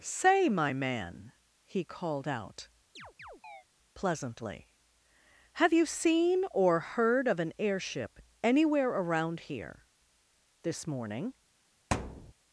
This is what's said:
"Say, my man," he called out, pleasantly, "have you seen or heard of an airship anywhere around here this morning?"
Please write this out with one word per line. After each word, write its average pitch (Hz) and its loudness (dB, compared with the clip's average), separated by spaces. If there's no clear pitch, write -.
"Say, 381 4
my 156 2
man," 123 -4
he 185 -4
called 151 -6
out, 120 -8
pleasantly, 123 -6
"have 330 6
you 330 6
seen 339 2
or 175 4
heard 240 2
of 190 0
an 165 -2
airship 190 -4
anywhere 285 4
around 165 -2
here 95 -10
this - -4
morning?" 127 -6